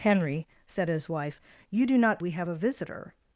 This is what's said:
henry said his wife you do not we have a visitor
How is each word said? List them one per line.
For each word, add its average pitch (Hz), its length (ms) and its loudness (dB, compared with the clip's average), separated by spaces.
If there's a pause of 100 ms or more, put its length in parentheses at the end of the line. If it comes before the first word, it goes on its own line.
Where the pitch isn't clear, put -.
henry 165 460 2 (180)
said 180 220 -2
his 160 200 -2
wife 151 320 -6 (300)
you 226 160 2
do 262 120 4
not 226 260 4
we 175 140 -4
have 170 180 -4
a 170 80 -4
visitor - 580 -6 (220)